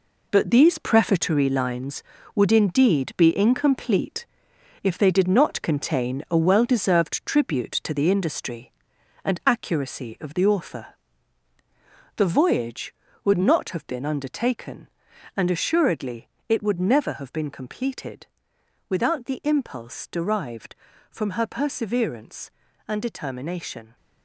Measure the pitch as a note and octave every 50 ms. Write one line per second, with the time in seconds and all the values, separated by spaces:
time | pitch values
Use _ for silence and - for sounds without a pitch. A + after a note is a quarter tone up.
0 | _ _ _ _ _ _ - G3+ - E3+ A#3 A#3+ D4 F4 - - _ - - A3
1 | F#3 - G3 E3+ - - D#3+ C#3+ C#3 C3+ C3+ C3+ B2+ B2 B2 B2 B2+ C#3 - -
2 | _ _ - - - - _ G3+ G3+ F3 A3+ A3 G#3 F#3 - - C4 A#3+ E3+ C#3
3 | C3 - - - E3+ E3 - - G3+ A3+ B3+ - - C#4+ C4+ - - - A3 F3+
4 | - - _ - - _ _ _ _ _ _ _ _ _ _ _ - F#3+ E3+ -
5 | G#3+ F#3+ F3+ G3 F3+ F3+ F#3 A#3 D4+ - - - - - D3+ C#3+ - - D#3+ C3
6 | B2 B2 B2+ C3+ - _ E3+ E3 D#3+ F3 F#3+ G#3+ A#3+ - B3+ G#3 - G3+ F3+ E3+
7 | E3 - - - _ - - D4 C#4 - D3+ B2+ A2+ - - - _ - D3 C#3+
8 | C#3+ E3+ G3 G3+ F3 D3+ - - - - A#2+ A#2 A#2+ _ _ _ _ _ _ _
9 | _ _ _ _ _ - F#3 - _ B3+ A#3+ - - - F3 D3 C3+ - - -
10 | C3 A2+ A2 _ E3 C#3 D3+ F3 F#3 G#3 G#3 F3+ - - - A#2 G#2 - _ _
11 | _ _ _ _ _ _ _ _ _ _ _ _ _ _ _ _ _ _ _ _
12 | _ _ _ - G3+ F3 E3+ B3+ E4+ F#4 C4+ C3+ A#2 A#2 B2 - - - _ _
13 | _ _ _ _ _ G3+ G3+ F3 F#3 A3 D#4+ - - - - D#3+ _ - B2+ B2
14 | C3 D3+ D3+ C#3+ C3+ C3 - - A#3 B3 A#3+ - - - B2 - - _ _ _
15 | _ _ _ - - - _ - F#3 F3 F3+ - - - - F4 D#4+ A3 E3+ -
16 | - B2+ A#2+ A2+ - _ _ _ _ _ A3 - - G#3 G3 E3+ F3+ F#3+ B3 D4
17 | - F3 C3 - C#3+ - - D#3+ D#3 C#3+ - - C3 A#2+ - - B3+ C4+ C4 -
18 | - A#2+ - - - _ _ _ _ _ _ _ _ _ _ _ _ _ F#3 F3
19 | A3+ C#4 E4 C#4 A#3 - C4+ - - D4 D4+ D4 A#3+ - - B2 A#2 A#2+ - -
20 | - _ - E3+ E3 F#3+ G#3+ G3+ D3+ B2 A#2 A2+ - - - _ _ _ _ _
21 | _ _ _ - G#3+ G#3 E3+ A3 A#3 - - A3 C#4 C#4+ - - A#3 F#3+ A3+ B3
22 | A#3 E3 B2 A2+ A2 - - - - - _ _ _ _ _ _ _ - G#3+ G#3
23 | G#3+ A#3 _ - - C#3 B2+ B2 C3 D#3+ F3+ F3 - - - B2 A2 A2 A2+ _
24 | _ _ _ _